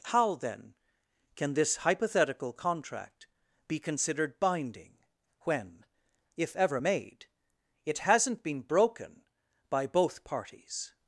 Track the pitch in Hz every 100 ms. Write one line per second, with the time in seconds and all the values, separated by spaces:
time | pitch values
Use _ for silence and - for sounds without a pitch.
0 | - 240 226 160 123 101 107 _ _ _
1 | _ _ _ - 143 143 151 - 160 185
2 | 220 190 147 131 123 - 180 170 - 110
3 | 95 _ - _ _ _ - 156 - 147
4 | - 147 151 - 190 180 131 101 76 _
5 | _ _ _ _ - 147 92 87 _ _
6 | _ _ _ - 165 - 190 135 151 202
7 | 101 _ - _ _ _ _ _ - 151
8 | 185 226 254 233 160 139 117 165 226 226
9 | 85 - _ _ _ _ _ 135 135 175
10 | 170 - - 135 101 - - - - _